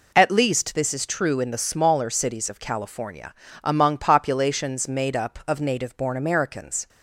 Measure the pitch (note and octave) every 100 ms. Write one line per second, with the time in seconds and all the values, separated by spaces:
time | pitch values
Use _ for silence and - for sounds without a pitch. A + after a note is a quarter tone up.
0 | _ - F#3 G3+ A#3+ D#3+ - - D3+ C#3
1 | - - F3 C3+ B2 A#2 - D#3+ D#3+ D3+
2 | A#2 - B2+ A2+ A2 G2+ - A2 G2+ -
3 | A2 D#2+ A#1+ - - - - D3+ D3 D3
4 | - D3 - C3 C#3 C#3 C#3 C3 - C3+
5 | C3+ B2+ A2+ - - D3 D3 B2+ B2 -
6 | C3 B2+ D3+ E3+ C3+ A#2 - - - _